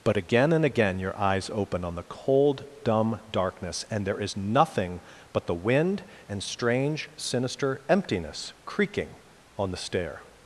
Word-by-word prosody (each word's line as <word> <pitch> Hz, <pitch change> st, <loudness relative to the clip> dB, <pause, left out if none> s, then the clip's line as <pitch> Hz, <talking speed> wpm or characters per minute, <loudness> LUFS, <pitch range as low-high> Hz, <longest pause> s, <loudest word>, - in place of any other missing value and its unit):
But 110 Hz, -2 st, +3 dB
again 120 Hz, -, +4 dB
and 160 Hz, -1 st, +5 dB
again 110 Hz, -8 st, +3 dB
your 95 Hz, +1 st, -4 dB
eyes 95 Hz, -2 st, +1 dB
open 100 Hz, -4 st, -2 dB
on 85 Hz, 0 st, -6 dB
the 85 Hz, -, -7 dB
cold 140 Hz, +7 st, +3 dB, 0.2 s
dumb 110 Hz, -1 st, +2 dB
darkness, 95 Hz, -4 st, -2 dB
and 105 Hz, -3 st, -2 dB
there 100 Hz, -, -1 dB
is 100 Hz, -2 st, -3 dB
nothing 100 Hz, -, +2 dB, 0.3 s
but -, -, -2 dB
the -, -, 0 dB
wind 145 Hz, -, +2 dB, 0.2 s
and 100 Hz, -1 st, -6 dB
strange 135 Hz, +9 st, 0 dB
sinister 130 Hz, -1 st, -1 dB
emptiness 165 Hz, -, 0 dB
creaking -, -, -1 dB, 0.5 s
on 100 Hz, -2 st, -1 dB
the 90 Hz, -, -7 dB
stair. -, -, -4 dB
110 Hz, 155 wpm, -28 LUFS, 95-135 Hz, 0.5 s, and